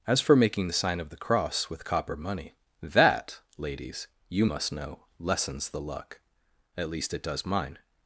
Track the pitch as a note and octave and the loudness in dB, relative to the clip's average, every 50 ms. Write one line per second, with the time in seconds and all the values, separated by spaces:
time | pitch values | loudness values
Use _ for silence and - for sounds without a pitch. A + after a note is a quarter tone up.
0 | _ - B2 C3+ - - D3 C3 A#2 G#2+ - G2+ F#2 F2 E2 - - F#2 F2 E2+ | _ 2 2 2 8 8 8 8 8 6 4 -2 -4 -2 -2 -2 0 0 -2 -2
1 | E2 D2 - - - - A#2 A2 E2 - - - - - E2 - - - F2+ E2 | -6 -8 -12 -14 0 2 2 2 2 0 -4 -6 -6 -6 -8 -10 -4 -2 -2 -2
2 | E2+ - - D2+ D#2+ F#2+ G2+ F2 D2 - _ _ _ _ _ _ - D2+ D#2 A2 | 0 -2 -8 -6 -6 -6 -6 -6 -8 -12 _ _ _ _ _ _ -14 2 6 6
3 | D#3+ D3+ A#2+ - - - - - _ _ _ - D2+ D2 C#2 C2+ B1+ B1+ C#2 - | 6 6 4 2 -6 -12 -18 -18 _ _ _ -8 -6 -6 -6 -6 -8 -10 -10 -12
4 | - _ _ _ _ _ F2 F#2+ A2 G#2 D2 D2 - - D2+ D2 C#2+ C#2 D2+ _ | -12 _ _ _ _ _ 2 2 2 2 2 -2 -4 -4 -4 -6 -6 -8 -10 _
5 | _ _ _ _ E2 F2 F2+ - - - E2 D2 - - - D2 D2 D2 C2+ C#2+ | _ _ _ _ 0 0 0 0 0 -4 -6 -6 -8 -6 -6 -6 -6 -6 -8 -8
6 | - _ - _ _ _ _ _ _ _ _ _ _ _ _ F2+ F2 D#2+ E2 D#2+ | -10 _ -18 _ _ _ _ _ _ _ _ _ _ _ _ -6 -6 -4 -4 -4
7 | - - - D#2+ - E2 D2 - - F2+ F#2+ G2 D2+ C2+ C2+ - _ _ _ _ | -4 -4 -6 -6 -4 -4 -6 -4 -2 -2 -2 -2 -2 -4 -10 -16 _ _ _ _
8 | _ | _